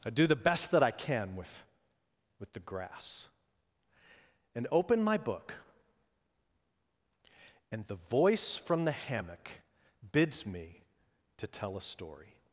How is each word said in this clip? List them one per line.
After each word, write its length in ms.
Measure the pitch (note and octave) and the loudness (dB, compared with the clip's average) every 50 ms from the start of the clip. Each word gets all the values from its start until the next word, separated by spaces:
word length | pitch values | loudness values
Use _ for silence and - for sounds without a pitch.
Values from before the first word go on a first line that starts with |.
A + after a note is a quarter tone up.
| - | -6
I 60 | A#2 | -2
do 180 | A2+ C#3 D#3+ | 4 4 6
the 80 | D#3 D#3 | 6 4
best 360 | A#2+ - E3+ E3+ D#3+ - - | 4 4 2 2 2 0 4
that 120 | - D#3+ C#3 | 6 6 6
I 80 | A#2 | 6
can 440 | - - - D3+ C#3 A#2 G2+ F#2+ F#2+ | 4 -2 -2 -2 0 0 -2 -4 -6
with 300 | F#2 F2 - - - - _ _ _ _ _ _ _ _ _ _ _ _ _ _ _ | -8 -10 -12 -16 -20 -20 _ _ _ _ _ _ _ _ _ _ _ _ _ _ _
with 140 | G2 _ - | -16 _ -14
the 60 | G2+ | -14
grass, 720 | F2 - G2 F#2 F#2 - - - - - - - - - _ _ _ _ _ _ _ _ _ _ _ _ _ _ _ - - - _ _ _ _ _ _ _ | -10 -8 -8 -8 -8 -10 -12 -12 -10 -10 -10 -12 -14 -16 _ _ _ _ _ _ _ _ _ _ _ _ _ _ _ -20 -20 -20 _ _ _ _ _ _ _
and 120 | A#2+ A#2+ - | -8 -4 2
open 320 | D3 E3+ F3+ - A#3 A3+ A3 | 2 2 4 4 2 4 4
my 140 | G#3+ G#3+ | 2 2
book, 380 | G#3 C#3 B2 G2 E2+ - - - - - - _ _ _ _ _ _ _ _ _ _ _ _ _ _ _ _ _ _ _ _ _ _ _ _ _ _ _ _ _ _ _ _ - - - - _ _ _ _ | 0 0 -4 -4 -4 -8 -14 -16 -16 -18 -20 _ _ _ _ _ _ _ _ _ _ _ _ _ _ _ _ _ _ _ _ _ _ _ _ _ _ _ _ _ _ _ _ -20 -20 -20 -20 _ _ _ _
and 160 | A2 A2 G2+ | -10 -10 -8
the 100 | - G#2 | -8 -10
voice 580 | F#2 - - A#2+ C3 E3 G3 A3 G#3 - - - | -10 -4 0 4 6 6 6 4 2 -2 -6 -6
from 300 | - - - F3 E3 E3 | -8 -2 0 0 2 2
the 80 | D#3+ C#3+ | 0 -2
hammock 680 | - - - B2+ A2 F#2 F2 F2 - _ - - - _ _ _ _ _ _ _ _ - G2+ - | -2 -6 -4 -4 -4 -4 -8 -14 -16 _ -18 -18 -18 _ _ _ _ _ _ _ _ -20 0 4
bids 320 | D3 E3 D#3+ - - - | 4 4 4 0 -8 -8
me 360 | G#2 F#2 F2 E2 E2 E2 - _ _ _ _ _ _ _ _ _ _ _ | -8 -8 -8 -10 -12 -16 -20 _ _ _ _ _ _ _ _ _ _ _
to 120 | - - | -12 -12
tell 280 | - - - G#2+ G2+ F#2+ | -10 -6 -6 -6 -6 -4
a 60 | F#2+ | -6
story. 580 | - - - - F#2 D#2+ D2 D2 D#2+ - - _ _ _ | -8 -10 -10 -12 -12 -14 -14 -16 -20 -20 -20 _ _ _